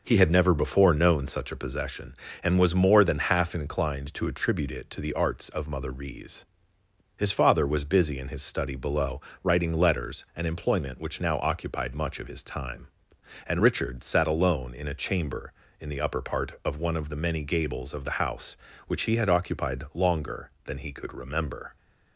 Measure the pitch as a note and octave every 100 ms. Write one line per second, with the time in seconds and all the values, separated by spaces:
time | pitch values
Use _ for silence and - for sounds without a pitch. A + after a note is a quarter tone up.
0 | - G#2 F2 F2+ F2+ D2+ D2 - F#2+ D2+
1 | F2 D#2 C#2 - C2+ C#2 C2 C#2 C#2 -
2 | B1 - - - F2+ F2+ F2+ F2+ F#2+ G#2+
3 | F2+ D2 - F2+ E2+ E2+ D2+ - D#2 C#2
4 | C2+ - D#2 C2 - F#2+ C#2 B1+ - -
5 | D#2 E2 E2 B1+ - F2+ D2+ C#2+ C2+ C2
6 | C#2 A1+ G1+ - - _ _ _ _ _
7 | _ - G#2 - D3 F#2+ C#2+ D2+ C#2+ F#2
8 | D#2 C2 C2+ C#2 - - C#2 C2+ C#2+ D2
9 | C#2 C2 - - F2+ F2 E2 D#2+ E2+ C#2+
10 | A#1 - - - E2 E2 - G2+ C2+ B1
11 | D#2 - E2+ D#2 D#2 D2 C#2 - B1+ C#2
12 | D2 - A1+ A#1+ - - C2 A1+ B1+ _
13 | _ _ - - - F2 A#2 - E2 B1
14 | - F2 D#2+ D#2+ F2+ D2 B1 A#1+ D2 C#2+
15 | - F#2 D2 A#1+ - _ _ _ D2+ C#2+
16 | D2 C2 B1+ C2+ C2+ - - C#2+ E2+ E2
17 | D2+ D2+ E2+ E2 D2+ E2+ D#2 C2 B1+ D2
18 | C#2 - D2 A1 - - - - - E2+
19 | - A2+ G2+ F2 - - C#2 C2+ C#2 E2+
20 | F#2 E2 C#2+ A#1 - _ - C2+ C#2+ C#2
21 | - C2 B1+ D#2 D2+ A#1 - _ _ _
22 | _